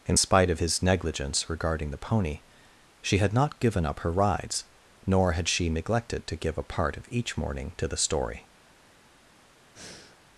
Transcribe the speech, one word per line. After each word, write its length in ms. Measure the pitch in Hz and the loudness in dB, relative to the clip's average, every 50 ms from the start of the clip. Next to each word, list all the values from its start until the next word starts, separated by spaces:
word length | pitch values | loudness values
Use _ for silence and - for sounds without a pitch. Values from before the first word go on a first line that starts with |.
| _ | _
In 120 | - - | 2 2
spite 360 | - - - 95 95 92 87 | 2 4 6 6 6 6 4
of 100 | 82 - | 2 0
his 240 | 87 82 - - | 0 0 0 2
negligence 680 | 92 92 95 90 85 80 73 - 69 69 80 - - - | 4 4 4 4 2 -4 -4 -4 -6 -2 -4 -4 -4 -4
regarding 420 | 82 80 - 82 80 78 78 73 | -6 -2 -2 -2 -2 -2 -4 -6
the 80 | 69 - | -6 -10
pony, 440 | - - 113 110 92 78 73 - - - - - - - _ _ _ _ _ _ | -4 0 0 0 2 0 -4 -8 -12 -20 -20 -20 -20 -20 _ _ _ _ _ _
she 180 | - - - | -2 0 2
had 160 | 87 101 95 104 | 4 4 4 4
not 280 | 123 143 147 - _ | 2 2 2 0 _
given 240 | - 117 - 95 82 | 0 0 2 2 0
up 160 | 71 73 - | 0 -2 -2
her 120 | - 87 82 | -4 0 2
rides. 520 | 95 101 104 85 - - - - - - - _ _ _ - _ _ - | 4 4 4 2 0 -4 -6 -6 -8 -8 -10 _ _ _ -20 _ _ 0
Nor 260 | 95 95 92 92 90 80 | 2 4 4 4 4 2
had 140 | 90 87 | 0 -2
she 220 | - - - 90 82 | -2 0 0 0 0
neglected 580 | 78 80 - - - - - - - 71 - | 0 -2 -2 0 -2 -2 -2 -4 -8 -8 -6
to 100 | - - | -8 -10
give 200 | 82 - 82 76 | -4 -4 -4 -4
a 60 | - - | -4 -8
part 340 | _ - - 82 73 69 | _ -2 -2 -2 -2 -2
of 80 | - - - | -6 -12 -6
each 280 | - 120 117 - - | -6 -4 -4 -4 -4
morning 380 | - 80 76 71 65 67 73 - | -4 -4 -4 -6 -6 -8 -10 -6
to 100 | - - | -4 -4
the 100 | 78 73 | -4 -2
story. 500 | - - - 82 73 64 55 53 - - _ _ _ _ _ _ _ _ _ _ _ _ _ _ _ _ _ _ _ _ _ _ _ _ _ _ - - - - - - - - _ _ _ _ | -2 -2 0 0 -2 -2 -4 -6 -12 -16 _ _ _ _ _ _ _ _ _ _ _ _ _ _ _ _ _ _ _ _ _ _ _ _ _ _ -20 -18 -18 -18 -20 -20 -20 -20 _ _ _ _